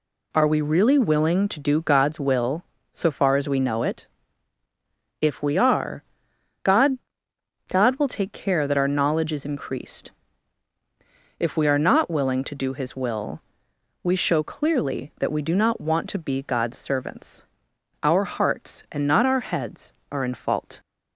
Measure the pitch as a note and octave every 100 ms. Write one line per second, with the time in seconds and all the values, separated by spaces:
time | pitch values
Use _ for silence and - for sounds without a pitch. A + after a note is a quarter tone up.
0 | _ _ _ D#3 D3+ D3+ D3 D#3+ A3+ C#4+
1 | F3+ D3+ D#3 F3+ G3+ - D3 D3+ D#3+ C#3
2 | C#3+ D#3 C#3 C3 A#2+ D#3+ _ _ _ -
3 | E3 - C#3 C#3 C#3+ C3+ C3 A2+ C#3+ -
4 | - _ _ _ _ _ _ _ _ _
5 | _ _ D3+ - D3 D3+ B3+ D#3+ - C#3+
6 | _ _ _ _ _ _ - G3+ C#4 C4
7 | _ _ _ _ _ _ - F#3 A3 C4
8 | C#4+ - F#3+ - - F3 C#3+ C#3+ C#3 C#3+
9 | C#3+ D#3 D#3 D3 D#3 C#3+ - C3+ - -
10 | - _ _ _ _ _ _ _ _ _
11 | _ _ _ _ E3 - D3+ C#3+ D#3+ C#4
12 | - D#3+ C3+ B2+ C3+ C#3+ C3+ C3 B2+ -
13 | B2 A2 G#2 E3 _ _ _ _ _ _
14 | F3 F#3 - D#3+ D#3 - D#4 D#4 C#3+ -
15 | - _ - D3+ D3 F#3 A3 A3+ D3+ D#3+
16 | - F#3 D3+ C3+ C3+ A#2+ A#2 - - C3
17 | - - - - _ _ _ _ _ _
18 | D3+ F3 G3 - E3+ - - - - D3
19 | C#3+ D#3 C4 C4 - D#3 A#2+ - - _
20 | _ C#3+ B2+ B2 - A2 _ - _ _
21 | _